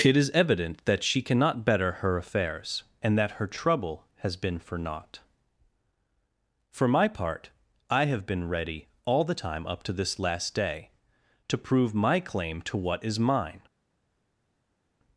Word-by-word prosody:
It 135 0 +8
is 140 -1 +5
evident 90 - +3
that - - +3
she 130 - +3
cannot 125 0 +2
better 100 -6 +3
her 95 -1 0
affairs, 90 0 -3 0.2
and 110 -2 +3
that 105 -1 +2
her 105 - -4
trouble 100 - -1
has 95 -4 -3
been 95 -2 -3
for 85 +1 -9
naught. 80 -2 -8 1.5
For 130 - +2
my 145 +12 +6
part, 85 - -6 0.4
I 145 - +4
have 130 -10 -1
been 90 -4 -3
ready 85 -2 -4 0.2
all 125 +6 +4
the 175 +1 -2
time 85 - -6
up 90 - -6
to 105 - -3
this 95 -1 -2
last 85 -2 -1
day, - - -2 0.6
to - - 0
prove 125 -4 +2
my 125 - +4
claim 85 - -5
to 105 - -4
what 90 +1 -2
is 110 0 -2
mine. 135 +3 +1
105 Hz, 160 wpm, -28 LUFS, 85-130 Hz, 1.5 s, It